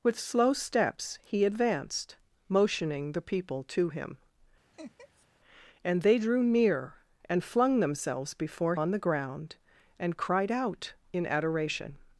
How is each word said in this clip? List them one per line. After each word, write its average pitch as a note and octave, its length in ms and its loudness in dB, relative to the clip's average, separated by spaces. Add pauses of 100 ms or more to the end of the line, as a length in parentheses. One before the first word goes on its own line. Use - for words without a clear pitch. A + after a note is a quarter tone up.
With A#3 160 2
slow B3 340 2
steps - 680 -2
he G3+ 220 0
advanced, G#3 680 -2 (340)
motioning D#3+ 600 0
the E3+ 100 -4
people F3 480 -4
to F3 200 0
him; C#3+ 280 -10 (1700)
and F3+ 180 0
they G#3+ 180 6
drew A#3+ 240 2
near, A3+ 520 2 (340)
and F3 140 2
flung B3+ 360 4
themselves C#3+ 540 -2
before E3 420 -2
on D#3+ 160 0
the G#3 60 -2
ground, D3 580 -4 (440)
and F3 180 -2
cried G3 320 0
out A#3+ 440 -4 (200)
in F3 120 -2
adoration. D#3 720 -2 (220)